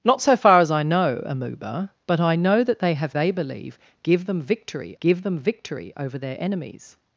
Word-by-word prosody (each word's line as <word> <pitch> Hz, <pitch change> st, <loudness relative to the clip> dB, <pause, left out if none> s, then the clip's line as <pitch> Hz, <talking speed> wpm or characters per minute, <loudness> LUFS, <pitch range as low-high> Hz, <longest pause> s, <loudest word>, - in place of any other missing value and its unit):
"Not 255 Hz, +3 st, +4 dB
so 260 Hz, 0 st, +6 dB
far 200 Hz, -6 st, +8 dB
as 170 Hz, -2 st, +3 dB
I 150 Hz, -1 st, +1 dB
know, 175 Hz, +4 st, +1 dB
Amuba; 140 Hz, +8 st, -7 dB, 0.2 s
but 175 Hz, -2 st, +1 dB
I 165 Hz, -1 st, +3 dB
know 195 Hz, +7 st, +3 dB
that 240 Hz, -2 st, -1 dB
they 175 Hz, -2 st, +1 dB
have 155 Hz, -2 st, -5 dB
they 150 Hz, +7 st, 0 dB
believe 170 Hz, -8 st, -8 dB, 0.2 s
give 175 Hz, +2 st, +2 dB
them 185 Hz, -5 st, -3 dB
victory 215 Hz, +7 st, -6 dB
give 175 Hz, +2 st, +2 dB
them 185 Hz, -5 st, -3 dB
victory 200 Hz, -, -6 dB
over 140 Hz, -1 st, -7 dB
their 130 Hz, -1 st, -8 dB
enemies." 180 Hz, -2 st, -7 dB
175 Hz, 200 wpm, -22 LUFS, 155-195 Hz, 0.2 s, far